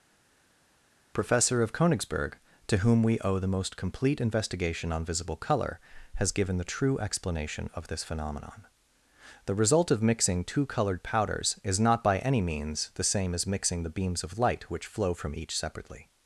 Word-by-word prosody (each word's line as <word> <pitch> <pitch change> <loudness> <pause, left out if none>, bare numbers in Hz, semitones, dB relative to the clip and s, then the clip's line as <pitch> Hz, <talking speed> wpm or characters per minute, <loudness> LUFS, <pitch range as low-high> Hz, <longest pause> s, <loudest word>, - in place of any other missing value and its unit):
Professor 120 0 +4
of 110 -1 0
Konigsberg, 165 -2 +1 0.3
to 110 - +2
whom 115 +2 +5
we 115 0 +3
owe 95 0 0
the 95 0 -1
most 95 0 -3
complete 130 +10 -1
investigation 90 -8 -1
on 80 0 -3
visible 85 0 -3
colour, - - -1 0.4
has 100 -3 +1
given 95 -3 -1
the 90 - -3
true 135 +8 0
explanation 90 -7 -4
of - - -9
this - - -5
phenomenon. 75 -2 -9 0.8
The 100 - -2
result 130 - +5
of 110 - +3
mixing 105 -6 +3
two 140 +10 0
coloured 100 - -2
powders - - 0
is 95 -1 +1
not 115 +1 +4
by 100 -3 +4
any 130 +1 +2
means 75 -4 -3
the - - -4
same 95 -4 +2
as 85 +1 0
mixing 95 -3 0
the 85 -2 -8
beams 90 -3 -2
of - - -11
light - - +1
which - - -6
flow 90 - -1
from 75 -4 -7
each - - -6
separately. - - -7
95 Hz, 175 wpm, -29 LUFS, 85-115 Hz, 0.8 s, whom